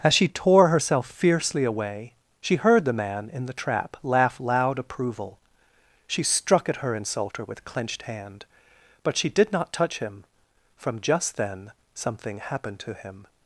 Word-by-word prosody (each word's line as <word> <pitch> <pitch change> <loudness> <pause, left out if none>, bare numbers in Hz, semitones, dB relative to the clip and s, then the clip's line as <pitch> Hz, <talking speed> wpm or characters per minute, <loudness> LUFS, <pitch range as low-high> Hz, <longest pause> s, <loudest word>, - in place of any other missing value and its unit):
As 155 0 +6
she 195 - +7
tore 185 +1 +7
herself 150 -5 +2
fiercely 165 +1 +1
away, 110 0 -4 0.3
she 185 - +1
heard 225 +4 +5
the 125 - +1
man 105 -1 -5
in 130 -2 -7
the 130 - -9
trap - - -4
laugh 130 -2 +3
loud 125 +2 +1
approval. 120 -6 -7 0.7
She - - -2
struck - - +4
at - - -1
her 125 -4 -3
insulter 105 -2 -5
with - - -13
clenched 115 -3 -6
hand; 100 -3 -12 0.6
but - - -1
she - - +2
did 210 +2 +3
not 185 -3 -3
touch 170 -1 -1
him, 100 -5 -9 0.5
from 115 - -6
just 160 - 0
then 100 0 -6 0.2
something 110 -2 -7
happened 110 -5 -8
to 115 - -9
him. 95 +1 -16
125 Hz, 165 wpm, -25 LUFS, 105-155 Hz, 0.7 s, she